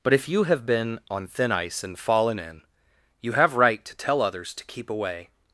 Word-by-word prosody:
But 130 - +3
if 135 +1 +4
you 200 +6 +2
have 170 - +1
been 115 -1 -1
on 95 -1 -6
thin 125 +6 -1
ice 85 -5 -2
and 90 -2 -10
fallen 110 +2 +1
in, 80 -2 -13 0.6
you 120 0 -5
have 120 - +5
right 120 -3 +5
to - - -13
tell - - 0
others - - -4
to - - -11
keep 120 -1 -13
away. 90 -5 -6
115 Hz, 215 wpm, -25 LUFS, 95-125 Hz, 0.6 s, have